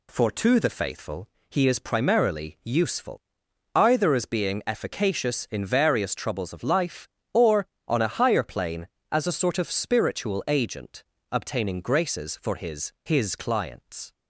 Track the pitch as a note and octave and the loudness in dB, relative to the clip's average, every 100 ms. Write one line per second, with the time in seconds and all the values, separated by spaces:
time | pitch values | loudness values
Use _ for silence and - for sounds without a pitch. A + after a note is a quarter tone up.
0 | _ - A2+ - A3+ B3 A#2+ - C#2+ C#2+ | _ 0 0 2 2 4 2 -2 -6 -6
1 | - D#2 G2+ _ _ D3 C3 B2 - A2+ | -8 -8 -10 _ _ 2 2 2 0 0
2 | C#3 A3 A#2 D#2 D#2 - A#2 C3+ D#3 - | 2 2 2 -2 -8 -10 -4 0 0 -4
3 | - - _ _ _ _ _ D#3 A3 B3 | -10 -16 _ _ _ _ _ 4 4 6
4 | F#3 C3 - A2+ G2 G2+ G#2+ G#2+ G2 - | 4 2 0 -2 0 -2 -4 -6 -8 -2
5 | G3+ - B2 - - G#2 G2 B2+ D#3 B2 | 0 0 -4 -4 -6 -4 0 2 2 2
6 | G2 - - F#2+ F2+ D#2+ B2 F#3 F3 - | 0 -4 -4 -4 -6 -6 0 0 0 -8
7 | - _ _ A#3 A#3+ G#3+ F#3+ _ - A#2+ | -20 _ _ 4 6 4 0 _ -2 0
8 | A2 - B3+ F#3+ - G2+ F2 E2 E2+ _ | 0 2 2 2 0 -4 -4 -4 -10 _
9 | _ D#3 F3 - F3+ - - - - B3 | _ -2 -2 0 0 0 -4 -6 0 2
10 | D#3+ - A2 G2 - D3 A#2 - B1 - | 2 -2 -4 -4 0 -2 -2 -6 -14 -20
11 | _ _ _ A#2 - C3 G#2 F2+ F2+ C#3+ | _ _ _ -6 -2 -2 -2 -2 0 0
12 | E3+ - D2+ - A2+ F#2+ E2+ D2 - _ | 0 -6 -8 -6 -6 -4 -6 -8 -10 _
13 | - D3+ G2+ - - A2 E2 A#1+ _ - | 0 0 0 -4 -2 -2 -4 -10 _ -18
14 | - _ | -18 _